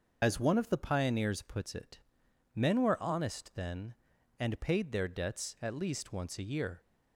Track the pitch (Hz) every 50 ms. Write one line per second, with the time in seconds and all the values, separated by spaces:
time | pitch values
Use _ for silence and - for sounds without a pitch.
0 | _ _ _ _ 117 117 104 - 117 143 185 233 233 - - - - - 147 139
1 | 135 131 120 113 107 104 101 - - - - 104 95 - - - - _ - -
2 | _ _ _ _ _ _ _ _ _ _ _ 113 117 151 202 247 254 226 170 -
3 | 104 160 160 170 165 110 - - - - _ 104 90 87 87 90 101 113 120 _
4 | _ _ _ _ _ _ _ _ 123 113 107 - - - 170 208 208 147 113 101
5 | 92 90 90 90 87 95 110 - - - - _ 120 113 110 143 185 190 143 -
6 | - - - 95 87 80 - - 98 101 135 156 131 87 90 - _ _ _ _
7 | _ _ _